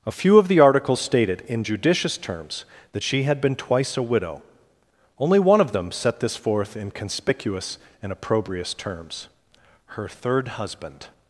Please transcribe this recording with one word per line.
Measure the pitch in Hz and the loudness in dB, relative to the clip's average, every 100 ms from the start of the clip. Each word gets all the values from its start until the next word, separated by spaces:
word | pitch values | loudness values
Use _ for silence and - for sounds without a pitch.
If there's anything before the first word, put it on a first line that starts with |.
A | - | -8
few | - 185 214 | -2 8 8
of | 185 | 8
the | 180 | 8
articles | 139 135 - 123 | 8 6 2 -2
stated | - 127 104 90 - | 2 2 2 -2 -4
in | 117 | -6
judicious | 110 107 151 175 165 - | -4 0 0 0 -2 -6
terms | - 87 76 - - - _ | -8 -10 -10 -14 -14 -20 _
that | 104 | -8
she | - 135 | -4 -2
had | 135 139 | -2 0
been | 139 131 | 0 -2
twice | - 127 131 - | 0 0 0 -4
a | |
widow. | 117 117 87 73 - _ _ _ _ _ _ _ | 0 -2 -2 -10 -16 _ _ _ _ _ _ _
Only | 143 196 | 2 4
one | 185 208 | 6 4
of | 151 | 4
them | 98 87 | -2 -6
set | - 120 - | -2 -2 0
this | 120 - | -6 -4
forth | - 107 98 107 | -2 -2 -2 -8
in | 101 | -12
conspicuous | - 104 - - - 110 95 - - - _ | -10 -10 -6 -4 -2 -4 -6 -8 -14 -20 _
and | 98 | -12
opprobrious | 95 - 110 101 92 87 | -10 -2 -2 -2 -8 -8
terms: | - 107 85 80 - - _ _ _ _ _ _ | -10 -10 -12 -14 -16 -18 _ _ _ _ _ _
"Her | - 101 | -12 -12
Third | - 123 131 127 | -8 -2 -2 -2
Husband! | - 101 - 80 69 - _ | -8 -10 -10 -16 -18 -20 _